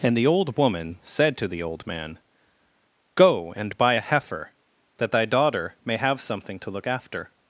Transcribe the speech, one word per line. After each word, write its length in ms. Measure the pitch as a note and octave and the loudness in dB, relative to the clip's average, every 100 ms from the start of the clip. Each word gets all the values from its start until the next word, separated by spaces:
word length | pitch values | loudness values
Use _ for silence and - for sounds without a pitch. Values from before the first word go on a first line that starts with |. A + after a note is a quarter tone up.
And 140 | B2 A#2 | 2 4
the 100 | B2+ | 4
old 300 | F3+ E3+ A#2 | 2 0 2
woman 400 | C3+ F2 E2 F2+ | 0 0 -6 -12
said 340 | - - D3+ C3 | -10 2 2 2
to 100 | G2+ | -6
the 140 | F2 | -4
old 240 | E2+ D#2+ | -6 -8
man," 320 | - E2 D#2 D#2+ _ _ _ _ _ _ _ _ _ | -8 -8 -8 -14 _ _ _ _ _ _ _ _ _
Go 380 | - F#3 A#2 E2+ | 6 6 6 -4
and 220 | F#2+ G#2 - | -6 -8 2
buy 180 | B2 | 2
a 80 | A#2 | 2
heifer, 500 | - D3 - D#2+ D2+ _ _ _ _ - | 2 0 0 -10 -10 _ _ _ _ -6
that 120 | A2 | 0
thy 140 | A#2 | 0
daughter 500 | A2 B2+ D3+ G#2 E2+ - | 2 2 2 0 -6 -8
may 120 | - A2+ | -6 -2
have 240 | C3 C3+ | 0 -2
something 380 | - G#2 - F#2+ | -4 -8 -8 -12
to 100 | - | -10
look 160 | G2 A#2+ | -8 -6
after 440 | B2+ - F2+ E2+ _ | -6 -6 -12 -12 _